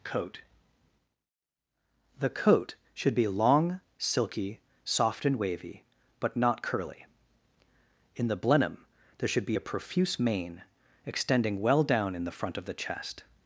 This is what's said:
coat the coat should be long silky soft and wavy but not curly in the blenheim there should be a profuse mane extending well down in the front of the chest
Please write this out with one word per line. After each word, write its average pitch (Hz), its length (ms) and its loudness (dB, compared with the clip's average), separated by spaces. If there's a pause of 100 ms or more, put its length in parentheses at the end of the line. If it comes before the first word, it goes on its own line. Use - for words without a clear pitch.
coat - 380 -4 (1800)
the 135 100 0
coat 123 460 2 (180)
should 123 220 0
be 113 120 2
long 139 540 4 (160)
silky 107 640 -4 (240)
soft - 400 -2
and 139 120 2
wavy 90 480 -4 (340)
but - 180 -2
not 120 260 2
curly 87 420 -6 (1080)
in 120 120 -2
the 107 100 0
blenheim 113 480 2 (340)
there 117 100 -2
should 110 160 0
be 107 120 0
a 98 60 0
profuse - 580 -2
mane 92 440 -2 (420)
extending 110 560 0
well 135 220 4
down 107 320 2
in 87 100 -6
the 85 60 -4
front - 260 -6
of 90 100 -8
the 87 80 -8
chest - 500 -10 (200)